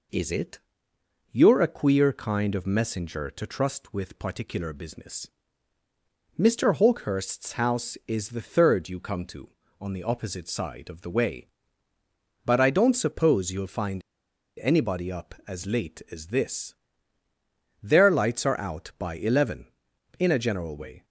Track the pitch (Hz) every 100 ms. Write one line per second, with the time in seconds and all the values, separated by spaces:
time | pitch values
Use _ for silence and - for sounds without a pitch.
0 | _ 92 85 92 175 - _ _ _ _
1 | _ _ _ 117 180 254 170 - 143 139
2 | 143 - - 104 104 95 92 101 113 95
3 | 85 - 71 - 107 - 135 - - 98
4 | 92 - 98 - 117 101 82 73 82 -
5 | - - - _ _ _ _ _ _ _
6 | _ _ _ - 208 233 254 139 220 233
7 | - 95 - - - - 123 120 - -
8 | - 113 104 117 - - 165 104 85 90
9 | - 92 87 73 - _ _ _ 101 95
10 | 90 123 104 90 85 - 85 60 - 82
11 | 90 101 110 64 _ _ _ _ _ _
12 | _ _ _ _ - 123 131 143 247 247
13 | 160 - 160 110 90 95 95 - 104 95
14 | - _ _ _ _ - 123 165 113 90
15 | 90 90 - - - 92 92 117 82 -
16 | - 82 80 113 - - - _ _ _
17 | _ _ _ _ _ _ _ _ 101 156
18 | 202 151 107 120 139 - 95 80 - _
19 | 92 82 104 131 131 69 62 _ _ _
20 | _ _ 180 139 117 98 82 73 71 73
21 | _